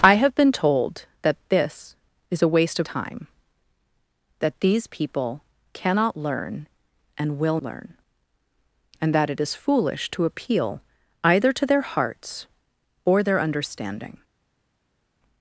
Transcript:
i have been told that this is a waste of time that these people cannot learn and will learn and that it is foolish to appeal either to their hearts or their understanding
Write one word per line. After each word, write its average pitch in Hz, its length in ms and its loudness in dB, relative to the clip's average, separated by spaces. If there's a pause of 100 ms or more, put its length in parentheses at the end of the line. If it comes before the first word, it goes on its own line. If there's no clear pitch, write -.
i 196 120 8
have 254 180 2
been 277 180 4
told 143 540 0 (160)
that 151 160 0 (120)
this - 460 -2 (360)
is 170 100 -2
a 170 60 4
waste 165 320 2
of 156 80 -2
time - 460 -8 (1120)
that 156 200 -2
these 208 260 2
people 139 560 -4 (300)
cannot 202 460 0
learn 139 500 -6 (480)
and 151 220 -4
will 156 240 0
learn - 320 -12 (1040)
and 160 140 0
that 151 160 2
it 143 100 -6
is 151 140 -4
foolish - 560 -2
to 170 160 -2
appeal 156 560 -4 (420)
either 185 300 4
to 285 120 -2
their 277 140 4
hearts - 680 -6 (580)
or 196 180 4
their 196 160 0
understanding 147 760 -6 (1200)